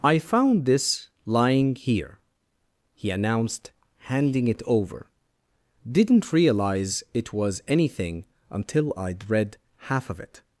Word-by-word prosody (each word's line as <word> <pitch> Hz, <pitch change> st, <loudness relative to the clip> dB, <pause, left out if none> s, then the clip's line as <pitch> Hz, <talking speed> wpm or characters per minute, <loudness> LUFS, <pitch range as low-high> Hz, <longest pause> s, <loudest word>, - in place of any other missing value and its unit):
"I 150 Hz, +3 st, +6 dB
found 225 Hz, -, +3 dB
this 135 Hz, +1 st, +2 dB, 0.2 s
lying 130 Hz, +4 st, +3 dB
here," 120 Hz, -6 st, -3 dB, 0.7 s
he 105 Hz, -, -5 dB
announced, 110 Hz, +4 st, -2 dB, 0.3 s
handing 130 Hz, -1 st, 0 dB
it 115 Hz, -, -2 dB
over 105 Hz, -7 st, -2 dB, 0.8 s
"didn't 215 Hz, -, +4 dB
realize 100 Hz, -, +2 dB
it 115 Hz, -2 st, -4 dB
was 105 Hz, -3 st, -2 dB
anything 95 Hz, -, -1 dB, 0.2 s
until 150 Hz, +9 st, -2 dB
I'd 95 Hz, +2 st, -8 dB
read 110 Hz, -1 st, 0 dB, 0.2 s
half 130 Hz, -1 st, -4 dB
of -, -, -8 dB
it." -, -, -17 dB
120 Hz, 120 wpm, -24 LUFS, 105-140 Hz, 0.8 s, I